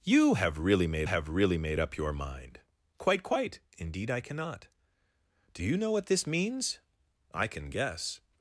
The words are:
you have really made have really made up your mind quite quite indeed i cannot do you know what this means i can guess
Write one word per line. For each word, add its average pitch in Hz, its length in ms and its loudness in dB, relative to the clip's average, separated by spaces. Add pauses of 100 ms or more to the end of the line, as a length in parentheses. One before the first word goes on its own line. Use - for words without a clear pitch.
you 285 300 6
have 87 240 2
really 90 300 4
made 78 220 0
have 78 240 0
really 90 300 4
made 78 220 -2
up 78 180 -2
your 76 160 -2
mind 65 480 -10 (360)
quite 190 260 0
quite 269 360 -2 (180)
indeed 90 320 -6
i 123 120 -4
cannot 156 480 -10 (840)
do 87 120 -10
you 131 120 0
know 220 160 0
what 208 140 0
this 190 200 2
means 196 540 -2 (540)
i 101 140 -2
can 73 220 -10
guess - 520 -6 (180)